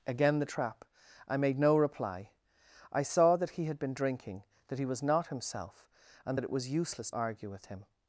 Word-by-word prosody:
Again 145 +3 +4
the 145 - +1
trap. - - -5 0.4
I 135 - -1
made 140 -1 +2
no 150 +1 +7
reply. 110 -10 -1 0.6
I 140 - +1
saw 170 +4 +6
that 175 -1 -3
he 170 -2 -4
had 155 -2 -5
been 140 -3 -3
drinking 125 -7 -4 0.2
that 135 - -6
he 140 - -1
was 130 0 -4
not 155 +4 +3
himself, 130 -7 -8 0.4
and 130 +1 -3
that 135 - -1
it - - -7
was 130 -1 -2
useless 145 -7 -2
argue 115 -3 -4
with 100 0 -14
him. 100 0 -14
135 Hz, 200 wpm, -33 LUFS, 120-150 Hz, 0.6 s, no